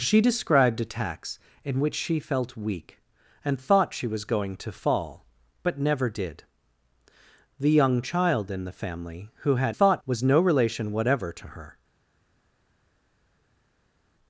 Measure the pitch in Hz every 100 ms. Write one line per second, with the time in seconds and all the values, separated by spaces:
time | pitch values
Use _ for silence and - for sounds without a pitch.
0 | - 214 233 240 - 147 127 113 113 117
1 | 98 78 - - _ _ 143 131 151 151
2 | - 160 - 135 123 117 107 90 - _
3 | _ _ _ _ 143 139 - 196 180 -
4 | 120 107 101 107 98 95 - - 147 117
5 | 80 - _ _ _ _ 180 143 147 139
6 | 127 107 90 73 _ _ _ _ _ _
7 | _ _ - _ _ _ 143 151 135 123
8 | - 175 180 127 98 95 92 - 95 85
9 | 85 82 104 _ 147 123 127 107 196 175
10 | - 117 131 143 185 143 117 - 104 107
11 | 113 131 90 - 76 - - - _ _
12 | _ _ _ _ _ _ _ _ _ _
13 | _ _ _ _ _ _ _ _ _ _
14 | _ _